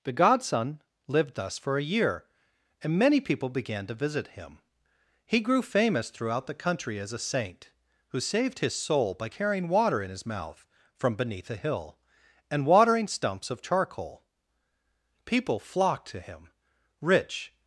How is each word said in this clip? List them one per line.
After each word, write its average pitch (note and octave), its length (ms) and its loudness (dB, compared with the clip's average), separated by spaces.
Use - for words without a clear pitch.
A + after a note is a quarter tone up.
The C3 100 -4
godson D3+ 680 2
lived C#3+ 280 2
thus F#2+ 220 -6
for C#3 200 -2
a C#3+ 60 -2
year D3 440 0
and D#3 140 0
many C#4 240 6
people C3 280 -2
began A2+ 360 -4
to A2+ 80 -8
visit C#3 420 -4
him. D2+ 240 -16
He A#3 140 2
grew B3 220 2
famous G3+ 480 2
throughout A#2 380 -4
the - 160 -10
country E3 340 -2
as G2+ 160 -8
a A#2 60 -8
saint - 520 -6
who C3+ 120 -4
saved A#3+ 400 -2
his C3+ 160 -2
soul B2 380 0
by A2+ 160 -8
carrying G3 420 -4
water F#3 320 2
in F#2+ 100 -6
his F#2+ 140 -12
mouth F#2 440 -8
from A#2 200 0
beneath G#2+ 340 -4
a A#2 60 -4
hill, G2 420 -6
and D3 160 0
watering A3 400 6
stumps - 440 -4
of A#2+ 100 -6
charcoal. - 640 -4
People D3 340 0
flocked F3+ 480 -2
to F#2+ 120 -12
him. E2 280 -18
Rich - 500 2